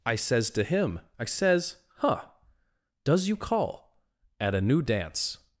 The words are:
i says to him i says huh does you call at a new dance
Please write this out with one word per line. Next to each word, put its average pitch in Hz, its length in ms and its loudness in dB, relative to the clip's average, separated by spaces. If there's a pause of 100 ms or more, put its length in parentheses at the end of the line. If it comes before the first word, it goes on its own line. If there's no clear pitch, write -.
i 113 100 0
says 113 360 0
to 107 120 0
him 151 360 -2 (200)
i 117 60 -6
says 180 600 0 (120)
huh - 320 -2 (720)
does 185 240 2
you 208 100 -2
call - 680 -4 (360)
at 101 160 0
a 95 60 2
new 127 200 2
dance 104 560 -4 (220)